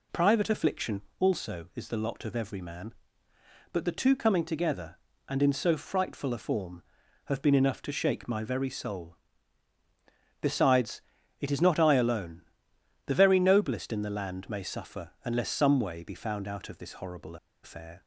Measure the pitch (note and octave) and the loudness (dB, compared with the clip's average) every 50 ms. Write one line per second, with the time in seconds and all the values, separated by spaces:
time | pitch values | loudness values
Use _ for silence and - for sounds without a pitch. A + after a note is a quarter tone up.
0 | _ _ - - E3+ G3 A#3 G#3+ G3 - - - - D3 - - - - G#2 F#2+ | _ _ -2 2 4 4 4 4 2 0 0 2 2 0 0 0 -4 -2 -4 -4
1 | - - _ _ F#3 F#3+ F3+ - - - F#2+ E2+ E2 - _ A#2 - - A#2+ G#2+ | -4 -12 _ _ 2 2 2 2 -4 -6 -6 -6 -8 -8 _ -10 -8 -4 -4 -2
2 | A2 A2 - - - A2 F#2+ A#2 A2 - G#2 F#2+ F2+ E2+ E2+ F2 F#2 A2+ - - | -2 -4 -4 -6 -8 -6 -4 -4 -6 -4 -6 -8 -8 -8 -8 -10 -10 -12 -12 -16
3 | _ _ _ _ _ _ _ _ _ - - - - _ - F3 E3+ F3 D#3+ - | _ _ _ _ _ _ _ _ _ -20 -20 -20 -20 _ -6 -2 -2 -2 -4 2
4 | - C4 C4+ C4 - A3+ G3 F3 E3 - E3 D3+ F3 D#3+ B2 F2+ E2 D#2+ - _ | 2 2 2 4 4 2 2 2 0 -2 -2 -2 0 -2 -2 -4 -6 -12 -14 _
5 | _ _ _ _ _ - C#3 C3+ C#3+ C#3+ C3+ - - F3+ D#3+ D3+ - - - F#3 | _ _ _ _ _ -4 0 2 4 2 2 2 2 0 0 0 -2 -4 -2 -2
6 | F#3 - - - - C3+ A#2+ A2+ - - C3+ G#2+ F#2+ F2 F2+ F2 _ _ _ _ | -2 -2 -6 -6 -4 -4 -4 -4 -2 -2 -2 -2 -2 -6 -12 -14 _ _ _ _
7 | _ _ _ _ _ - C#3+ C#3 - D3 C#3 C3+ C3+ C#3 B2 - - - C#3 - | _ _ _ _ _ -6 -6 2 4 4 6 6 4 2 0 -2 -8 -8 -6 -2
8 | - D3+ A#2+ - - - A#2 G#2+ A2 A2+ B2+ C3 C3+ C3 - - - A#2 G2+ F#2 | -2 -2 -2 -2 -4 -4 -4 -4 -2 -2 -2 -2 -2 -4 -6 -6 -6 -6 -6 -6
9 | E2+ E2 - _ _ _ _ _ _ _ _ _ _ _ _ _ _ _ _ _ | -8 -12 -16 _ _ _ _ _ _ _ _ _ _ _ _ _ _ _ _ _
10 | _ _ _ _ _ _ _ _ - C#3+ - - D#3+ C3+ C3 B2+ A#2+ - - - | _ _ _ _ _ _ _ _ -2 -2 2 4 4 6 6 4 4 0 -8 -16
11 | _ _ _ _ _ _ _ _ - C#3 C#3+ C3 E3 F#3 D3+ - E3 D#3 C#3+ B2+ | _ _ _ _ _ _ _ _ -4 -2 0 4 4 4 4 4 4 6 6 4
12 | A#2+ A#2 A#2+ G#2+ F2+ E2 E2 E2 _ _ _ _ _ _ _ _ _ _ _ _ | 4 2 0 -2 -4 -6 -10 -14 _ _ _ _ _ _ _ _ _ _ _ _
13 | _ - C3+ D3+ G3 F#3+ F#3+ F#3 F3+ F#3 G3 G#3 F3+ - A#2+ F#2+ - - A#2 G#2 | _ -2 4 4 6 6 6 4 6 6 4 4 4 2 -4 -4 -4 -4 -4 -4
14 | G#2 G#2 G#2 G#2 G2 F#2+ F#2 F#2 F#2 - G#2 G2+ F#2 - - A#2 - - - G2 | -2 -2 -4 -4 -4 -4 -6 -6 -6 -6 -6 -6 -6 -6 -8 -10 -10 -8 -10 -10
15 | F2 - _ _ _ B2 A#2 A#2+ A2+ - - - D3+ C#3 C#3+ C3+ A2 F2+ E2+ E2+ | -10 -10 _ _ _ -2 -2 -2 -2 -2 0 2 4 4 4 4 2 -2 -4 -8
16 | E2+ - F#2+ - - A2+ G#2 G#2 G2+ G2+ G2+ G2+ - - F2+ _ F#2 - - - | -8 -10 -12 -6 -4 -4 -4 -4 -4 -6 -6 -8 -8 -10 -12 _ -12 -14 -10 -10
17 | G2 F#2 F2+ E2+ E2 F2 E2+ E2 _ _ _ _ - - - E2 E2 E2 F2 G2 | -10 -8 -8 -10 -10 -12 -12 -12 _ _ _ _ -20 -16 -14 -12 -12 -12 -14 -16
18 | _ | _